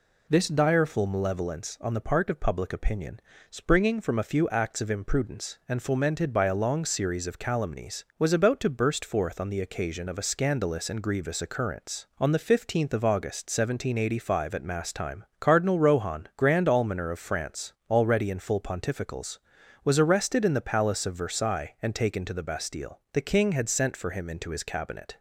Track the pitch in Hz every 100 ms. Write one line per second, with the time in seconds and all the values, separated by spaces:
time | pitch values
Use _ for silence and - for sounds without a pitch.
0 | _ _ _ 156 - 151 151 165 156 -
1 | 98 95 98 92 87 80 - - 117 113
2 | - 147 185 160 - 90 92 - - 107
3 | 67 - _ - _ - - 170 214 226
4 | - 117 - 147 165 113 110 - 107 104
5 | 95 143 110 113 - - - 123 - 131
6 | 143 156 165 110 95 95 113 151 160 -
7 | 95 87 87 - - 120 98 67 60 -
8 | - _ 160 175 202 269 196 127 127 -
9 | - 110 87 - 95 98 92 - 85 85
10 | 90 87 - - 135 139 92 82 - 113
11 | 104 101 82 - 85 - 117 60 - -
12 | - _ 139 156 - 233 - 170 147 110
13 | 113 101 80 - - - 113 123 131 117
14 | 110 113 - 90 76 85 80 85 82 -
15 | 76 71 - _ - 165 185 180 151 147
16 | 101 78 - - 135 165 170 123 113 90
17 | 85 85 - 92 71 - - _ _ 117
18 | 113 113 104 92 - 104 - 90 - -
19 | - 65 - - _ _ - - 143 139
20 | 156 190 - 262 208 131 - 110 107 -
21 | 98 87 85 - 110 90 76 _ 113 104
22 | 110 98 90 90 80 78 - 76 67 -
23 | _ 147 - 202 208 147 120 - 131 -
24 | 90 95 85 82 85 76 - 80 80 57
25 | - -